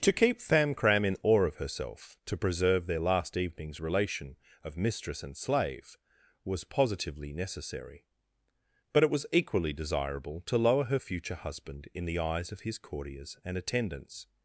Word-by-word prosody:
To 195 Hz, -, +7 dB
keep 230 Hz, +5 st, +4 dB
Famcram 140 Hz, -, +5 dB
in 95 Hz, -1 st, +1 dB
awe 110 Hz, -2 st, +6 dB
of -, -, 0 dB
herself -, -, -7 dB
to -, -, -3 dB
preserve 90 Hz, 0 st, +2 dB
their 85 Hz, -3 st, 0 dB
last 90 Hz, 0 st, +1 dB
evening's 80 Hz, -4 st, -4 dB
relation 80 Hz, -5 st, -1 dB, 0.3 s
of 75 Hz, -, -9 dB
mistress 105 Hz, +6 st, -3 dB
and 70 Hz, 0 st, -11 dB
slave -, -, -1 dB, 0.5 s
was 95 Hz, -2 st, -4 dB
positively 85 Hz, -, -1 dB
necessary, 95 Hz, +4 st, -7 dB, 0.9 s
but 150 Hz, -, +8 dB
it 155 Hz, -, +7 dB
was 145 Hz, -1 st, 0 dB
equally 85 Hz, -, +2 dB
desirable 70 Hz, 0 st, -4 dB
to 120 Hz, -, +1 dB
lower 120 Hz, +4 st, +5 dB
her 135 Hz, +1 st, +1 dB
future 90 Hz, -8 st, -6 dB
husband 70 Hz, +1 st, -10 dB
in 90 Hz, -1 st, -6 dB
the 85 Hz, +1 st, -2 dB
eyes 80 Hz, +1 st, -2 dB
of 105 Hz, -2 st, -10 dB
his 110 Hz, 0 st, -5 dB
courtiers 70 Hz, -4 st, -10 dB
and 90 Hz, 0 st, -4 dB
attendants. 90 Hz, -, -4 dB
90 Hz, 160 wpm, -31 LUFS, 80-115 Hz, 0.9 s, but